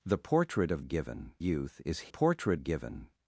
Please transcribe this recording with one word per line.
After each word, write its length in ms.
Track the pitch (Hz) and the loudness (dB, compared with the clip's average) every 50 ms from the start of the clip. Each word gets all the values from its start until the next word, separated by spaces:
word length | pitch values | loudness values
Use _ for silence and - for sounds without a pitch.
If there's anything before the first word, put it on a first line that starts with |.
| _ | _
The 140 | 92 98 | 2 0
portrait 540 | - - - 151 160 175 - - 110 90 80 | 0 2 2 4 4 4 2 2 0 2 2
of 100 | 87 73 | 0 -4
given 540 | 69 65 78 80 71 60 57 53 - - - | -2 -2 -2 -2 -2 -4 -8 -10 -10 -14 -10
youth 440 | _ 85 90 82 71 69 69 - - - | _ 0 0 0 0 -2 -6 -8 -8 -4
is 260 | 76 82 - - | -4 -4 -4 -6
portrait 540 | - - - 151 165 175 - - 104 90 | -14 -2 2 2 2 2 2 2 0 0
given. 540 | 73 67 80 82 76 - 58 - - 64 - _ _ _ | 2 0 -2 -2 -2 -4 -8 -10 -10 -12 -16 _ _ _